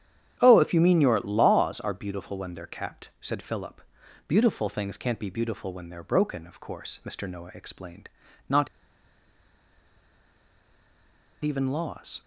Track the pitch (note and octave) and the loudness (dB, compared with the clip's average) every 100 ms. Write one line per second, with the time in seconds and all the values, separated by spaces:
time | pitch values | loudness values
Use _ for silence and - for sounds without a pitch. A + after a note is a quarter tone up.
0 | _ _ _ _ B3+ G#3 D3+ E3 F3 F3 | _ _ _ _ 8 8 6 4 6 6
1 | C#3 A2 G2+ G#2 C#3+ G3+ E2 - G#2+ F#2+ | 4 2 0 4 4 4 2 -2 -6 -4
2 | G2+ F#2+ - F#2+ F#2 F2 - - G2 - | -6 -6 -6 -8 -6 -8 -12 -10 -10 -10
3 | - _ - G#2+ - G#2+ F#2 - - _ | -20 _ -6 -6 -6 -6 -6 -14 -20 _
4 | - - _ F3 A3+ - G#2 - G2+ - | -20 -20 _ 2 2 0 -4 -4 -6 -4
5 | B2+ A2+ G2+ G#2+ A#2 G#2 G2 F2+ F2 F2 | -6 -4 -6 -4 -4 -4 -8 -10 -12 -14
6 | F2 C3+ G#3 F2 E2+ - - F2 - - | 0 0 0 -4 -14 -18 -12 -10 -10 -10
7 | G2+ - F#2+ F2 F2 F#2+ - - F2 F2 | -10 -8 -8 -8 -12 -12 -12 -10 -14 -16
8 | - _ _ _ _ C#3+ C#3+ _ _ _ | -20 _ _ _ _ -2 -2 _ _ _
9 | _ _ _ _ _ _ _ _ _ _ | _ _ _ _ _ _ _ _ _ _
10 | _ _ _ _ _ _ _ _ _ _ | _ _ _ _ _ _ _ _ _ _
11 | _ _ _ _ D3+ C3+ C3+ C#3+ D#3+ - | _ _ _ _ -4 -2 -2 -2 -4 -8
12 | - - | -12 -12